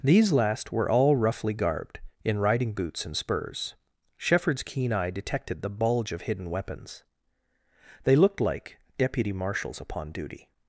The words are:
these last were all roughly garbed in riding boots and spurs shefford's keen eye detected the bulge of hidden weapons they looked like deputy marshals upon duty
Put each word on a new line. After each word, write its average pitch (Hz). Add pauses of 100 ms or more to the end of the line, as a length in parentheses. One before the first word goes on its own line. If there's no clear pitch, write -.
these 196
last 110
were 107
all 135
roughly 110
garbed 82 (240)
in 104
riding 113
boots 87
and 78
spurs - (420)
shefford's 170
keen 127
eye 92
detected 92
the 101
bulge 113
of 85
hidden 92
weapons - (1000)
they 135
looked 185
like - (200)
deputy 113
marshals 95
upon 78
duty - (180)